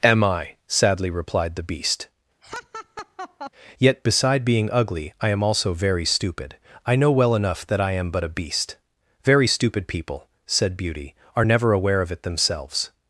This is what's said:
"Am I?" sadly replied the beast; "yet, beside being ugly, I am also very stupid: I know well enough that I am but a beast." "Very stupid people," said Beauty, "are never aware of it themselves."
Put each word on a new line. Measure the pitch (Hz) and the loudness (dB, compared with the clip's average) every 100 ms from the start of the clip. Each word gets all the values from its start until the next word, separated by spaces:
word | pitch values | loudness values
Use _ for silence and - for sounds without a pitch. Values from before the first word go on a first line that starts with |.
"Am | 117 113 | 6 6
I?" | 101 87 76 - _ | 4 0 -6 -16 _
sadly | - 107 95 92 | 2 2 2 -2
replied | 85 85 90 85 | -4 -2 -2 -2
the | 82 | -6
beast; | 85 78 - - - _ _ _ - 494 480 453 - - - - 359 _ 277 - - - | -8 -6 -4 -6 -8 _ _ _ -14 -14 _ -16 -14 -18 -18 -16 -16 _ -16 -16 -20 2
"yet, | 127 127 | 2 4
beside | 113 - 131 135 | -2 0 0 0
being | 123 117 107 | 2 0 2
ugly, | 123 110 85 76 _ | 0 -2 -4 -8 _
I | 110 | -2
am | 104 | 0
also | 104 107 101 | 0 0 -2
very | 85 98 90 | -2 -2 0
stupid: | 82 - 98 - 71 - _ - - | -2 -2 -4 -6 -14 -16 _ -10 -2
I | |
know | 127 147 | 2 4
well | 131 123 | 4 4
enough | 110 101 90 - | 2 0 -4 -2
that | 101 | 0
I | 98 | 0
am | 92 90 | -2 -2
but | 87 | -4
a | 82 | -4
beast." | 80 80 - - - _ _ _ _ | -6 -6 -6 -8 -12 _ _ _ _
"Very | - 139 127 | 4 4 4
stupid | - 117 104 92 | 2 0 0 -4
people," | 110 - 71 _ _ | -8 -6 -12 _ _
said | - - 101 92 | -6 -2 -2 -2
Beauty, | 87 76 71 _ _ | -6 -8 -12 _ _
"are | - | 0
never | 110 113 117 | 2 4 4
aware | 98 98 98 | 2 2 0
of | 90 | 0
it | 90 | -4
themselves." | - 85 - 80 69 - - _ | -6 -2 -2 -2 -6 -8 -8 _